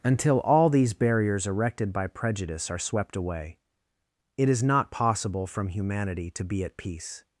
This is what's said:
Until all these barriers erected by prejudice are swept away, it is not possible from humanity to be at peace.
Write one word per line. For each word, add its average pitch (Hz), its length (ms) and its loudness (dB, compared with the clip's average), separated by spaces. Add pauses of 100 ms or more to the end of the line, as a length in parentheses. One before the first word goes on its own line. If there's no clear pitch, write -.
Until 131 360 4
all 156 300 6
these 131 240 4
barriers 107 520 2
erected 104 480 -2
by 95 140 -2
prejudice 92 640 -4
are 87 80 -4
swept - 360 -4
away, 85 440 -6 (760)
it 135 140 2
is 123 140 2
not 135 260 2
possible 104 560 -2
from 98 220 -6
humanity 98 640 -4
to - 120 -8
be 95 200 -2
at - 140 -8
peace. - 460 -12 (160)